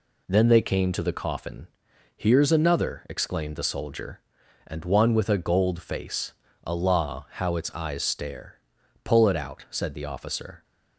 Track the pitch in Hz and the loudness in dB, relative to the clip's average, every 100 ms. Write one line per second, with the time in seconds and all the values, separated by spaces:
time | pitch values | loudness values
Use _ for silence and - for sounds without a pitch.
0 | _ _ - 98 117 117 - 95 92 87 | _ _ 0 4 6 6 4 0 2 0
1 | 85 - 82 71 - 57 85 _ _ _ | -2 -4 -4 -4 -8 -12 -16 _ _ _
2 | _ _ 104 127 143 156 165 165 78 69 | _ _ 4 6 6 4 4 2 0 -4
3 | - - - 87 76 73 71 73 73 - | -10 -8 -4 -4 -4 -4 -4 -4 -6 -8
4 | - - _ _ _ _ - 80 87 101 | -10 -14 _ _ _ _ -10 -8 2 4
5 | 117 110 104 101 87 90 92 87 - 76 | 4 2 2 -2 0 0 0 -2 -6 -8
6 | - - - _ _ _ - 85 92 87 | -6 -8 -10 _ _ _ -6 -2 2 2
7 | 76 67 - - 92 85 - 80 80 71 | 0 -6 -12 -4 -2 -2 -4 -6 -6 -4
8 | - - 71 65 - _ _ _ _ _ | -6 -4 -8 -10 -14 _ _ _ _ _
9 | - 117 110 80 71 69 - - 82 69 | 2 4 4 2 -4 -12 -10 -6 -6 -6
10 | 71 69 78 - - - _ _ _ | -8 -8 -8 -8 -10 -16 _ _ _